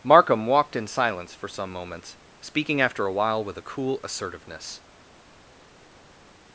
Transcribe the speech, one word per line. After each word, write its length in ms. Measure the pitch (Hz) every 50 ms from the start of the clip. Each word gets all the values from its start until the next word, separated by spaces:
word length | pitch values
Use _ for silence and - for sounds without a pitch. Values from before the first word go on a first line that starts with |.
| -
Markham 440 | 127 147 170 170 - 131 110 110
walked 280 | 113 131 147 143 - -
in 120 | 127 110
silence 480 | 107 - - 123 117 101 90 87 - -
for 120 | - -
some 240 | 101 - - 98 95
moments, 460 | 92 90 90 90 87 82 - - - - - - - -
speaking 420 | - - - 151 151 - 151 139
after 240 | 131 123 - - 101
a 80 | 98 95
while 300 | 98 107 110 110 110 107
with 140 | 101 87
a 100 | 90 -
cool 320 | - - - 135 131 135 - -
assertiveness. 760 | - - - 104 90 - 80 - - 82 78 - - - - - - - - - - - - - - - - - - - - - - - - - - - - - - - - - - - - - -